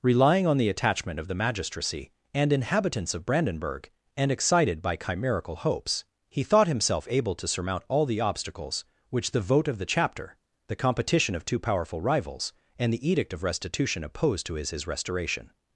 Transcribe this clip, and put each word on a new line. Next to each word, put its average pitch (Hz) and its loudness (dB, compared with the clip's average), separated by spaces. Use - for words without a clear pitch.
Relying 135 6
on 147 4
the 117 4
attachment 95 0
of 80 -8
the 95 -4
magistracy 90 -4
and 143 2
inhabitants 139 0
of 85 -6
Brandenburg, 82 -2
and 139 2
excited 127 2
by 87 0
chimerical 92 -2
hopes, - -2
he - -4
thought 208 6
himself 107 0
able 117 0
to 87 -6
surmount 90 -2
all 143 2
the 110 -2
obstacles - -4
which 123 -2
the 120 0
vote 131 2
of 131 -4
the 92 -4
chapter, - -2
the 104 -4
competition 123 0
of 90 -6
two 120 -2
powerful 87 -2
rivals, 90 -2
and 120 2
the 120 0
Edict 156 2
of 87 -6
Restitution 90 -2
opposed 95 -2
to 82 -4
his 76 -4
his 76 -6
restoration. 82 -4